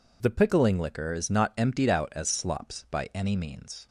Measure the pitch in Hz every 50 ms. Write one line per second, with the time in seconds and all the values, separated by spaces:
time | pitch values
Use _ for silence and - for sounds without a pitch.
0 | _ _ _ _ - 117 - - 208 214 202 165 127 107 95 87 82 76 - -
1 | 76 80 85 85 - - 98 107 110 - _ - 117 131 127 135 135 120 95 80
2 | 76 - - 78 78 - - - - 90 76 - - _ - - - _ - 73
3 | 69 - - 98 98 98 104 92 85 76 67 - - - - - - _